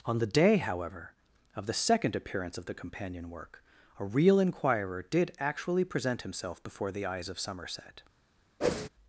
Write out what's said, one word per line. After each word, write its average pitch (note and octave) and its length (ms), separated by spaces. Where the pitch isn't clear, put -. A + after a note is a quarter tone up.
On A#2 120
the A2+ 100
day, E3+ 300
however, F2+ 560
of G2+ 120
the G#2+ 60
second A3+ 420
appearance F#2 420
of F2+ 80
the G#2 100
companion F2+ 560
work, E2 320
a G2+ 60
real D#3+ 340
inquirer A2 640
did - 380
actually F3 420
present B2 400
himself F#2 400
before G2+ 300
the G2 120
eyes F#2 240
of F#2 120
Somerset. - 640